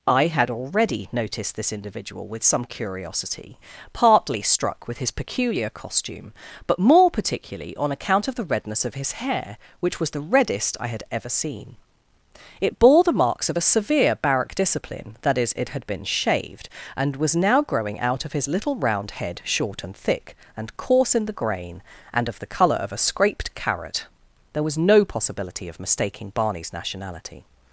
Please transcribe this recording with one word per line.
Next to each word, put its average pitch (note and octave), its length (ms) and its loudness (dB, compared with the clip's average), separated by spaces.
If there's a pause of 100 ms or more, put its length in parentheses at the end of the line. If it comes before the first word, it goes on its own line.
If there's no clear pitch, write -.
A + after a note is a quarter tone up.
I C3+ 200 4
had D#3 220 2
already C3 640 -2
noticed A2+ 440 -4
this - 160 -4
individual G2+ 560 -10
with A2 160 -8
some B2 220 2
curiosity, - 920 -8 (340)
partly G#3+ 480 6
struck - 460 0
with A#2+ 100 -6
his B2+ 140 -2
peculiar F3 580 -2
costume, - 600 -6 (340)
but - 140 2
more E4 320 8
particularly - 640 -6
on C#3+ 140 0
account G3 360 0
of B3+ 80 -4
the A#3 80 -4
redness A2 400 -2
of A2+ 120 -4
his C3+ 180 -6
hair, G3 440 -6 (220)
which F3 200 -2
was D#3 100 -2
the C#3 120 -4
reddest D#3 580 2
I A2 80 -6
had A#2 240 -6
ever A#2 180 -6
seen. A2 460 -6 (840)
It - 200 0
bore C#4+ 240 10
the F4+ 80 4
marks C#3+ 360 2
of - 120 0
a E3+ 40 2
severe G#3 540 2
barrack C3+ 400 0
discipline - 680 -4
that C3+ 140 2
is, A#2+ 200 0
it B2 120 -2
had - 160 -6
been F#2 200 -6
shaved, - 640 -2 (260)
and C#3 220 -2
was D3+ 180 0
now G3+ 260 4
growing A2 380 -2
out B2 260 0
of C#3+ 80 -8
his C#3 160 -2
little C#3+ 280 -2
round G#2+ 340 0
head - 320 -6
short - 400 -4
and F#2 120 -10
thick, - 420 -2 (200)
and A3+ 200 -8
coarse B3+ 380 4
in A3 100 2
the G#3 80 -6
grain, F2+ 500 -4 (300)
and A#2+ 160 0
of A2+ 100 -8
the G#2 80 -10
colour E3 300 4
of - 160 -4
a G#2 40 -6
scraped - 580 -2
carrot. E2 520 -4 (460)
There D3+ 100 0
was D#3 160 -2
no G3+ 260 8
possibility G2 600 -6
of E2 140 -10
mistaking G2+ 500 -4
Barney's G2+ 420 -2
nationality. F2 680 -10 (300)